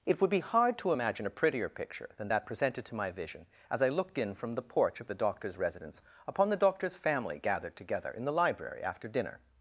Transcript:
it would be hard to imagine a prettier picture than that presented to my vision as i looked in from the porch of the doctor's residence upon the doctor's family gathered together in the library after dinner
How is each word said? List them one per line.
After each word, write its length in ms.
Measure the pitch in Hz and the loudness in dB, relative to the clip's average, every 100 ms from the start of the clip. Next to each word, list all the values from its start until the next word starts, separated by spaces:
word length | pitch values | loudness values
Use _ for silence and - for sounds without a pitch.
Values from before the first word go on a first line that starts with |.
it 160 | - 175 | 2 4
would 120 | 190 | 4
be 80 | 190 | 4
hard 400 | - 226 240 240 | 4 4 4 2
to 140 | 190 | 0
imagine 360 | 139 117 104 101 | 2 2 0 -4
a 140 | - | 2
prettier 280 | 160 135 95 | 2 2 -4
picture 420 | - 85 - - - | -4 -10 -8 -14 -10
than 120 | 104 | 0
that 180 | 107 | 0
presented 400 | - 113 139 123 | 0 0 0 -2
to 100 | - | -8
my 160 | 113 98 | -4 -4
vision 360 | 90 80 78 82 _ - | -4 -8 -10 -18 _ -6
as 100 | 120 | 2
i 80 | 131 | 2
looked 300 | 151 185 - | 2 -2 -2
in 160 | 104 | -4
from 180 | 98 117 | -4 -4
the 80 | 117 | -6
porch 400 | - - 107 - | -2 2 2 0
of 60 | 117 | -10
the 100 | 95 | -2
doctor's 400 | 107 - 101 85 | 0 0 -8 -2
residence 460 | 87 87 78 - - - - | -2 -2 -14 -14 -20 -14 -8
upon 240 | - 202 | 0 2
the 120 | 202 | 4
doctor's 340 | 196 190 185 - | 2 2 -6 -2
family 420 | 156 139 101 76 | 0 0 -2 -2
gathered 380 | 104 92 85 - | 0 0 -4 -12
together 340 | 98 98 69 | -4 -4 -4
in 140 | - | -4
the 80 | 131 | -2
library 500 | 160 170 104 78 60 | 2 2 0 -8 -6
after 260 | 92 90 113 | -6 -6 -4
dinner 320 | 120 104 - _ _ | -2 -2 -8 _ _